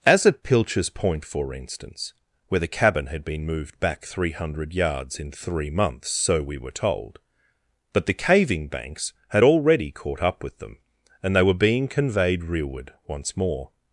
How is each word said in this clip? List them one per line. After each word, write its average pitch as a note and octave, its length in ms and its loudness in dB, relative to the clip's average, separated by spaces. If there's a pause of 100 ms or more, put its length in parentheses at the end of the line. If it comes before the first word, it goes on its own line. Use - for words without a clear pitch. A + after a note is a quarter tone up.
As F3 200 6
at G3+ 160 4
Pilcher's A2 480 0
Point, D#2+ 340 -2
for C#2 300 -6
instance, - 600 -12 (340)
where F#2 120 0
the E2 80 0
cabin D#2 400 2
had D2+ 160 -8
been D#2 220 -6
moved D#2+ 340 -6
back E2 240 -2
three F2+ 280 -2
hundred D#2 420 -6
yards D2 460 -2
in D2 120 -8
three D#2 380 -6
months, D2+ 400 -2
so - 320 0
we C#2+ 160 -8
were B1+ 140 -12
told; G#1 480 -4 (720)
but - 140 2
the - 60 0
caving C3+ 540 2
banks C2+ 460 -10 (160)
had G#2+ 160 6
already C#3+ 480 4
caught - 320 -6
up F2+ 200 -2
with C#2 160 -12
them, - 200 -16 (420)
and F#2+ 140 -2
they F#2 80 6
were F#2+ 100 6
being A2+ 360 2
conveyed F#2+ 560 0
rearward C#2 480 -6 (140)
once D2 300 -8
more. D#2 340 -4 (220)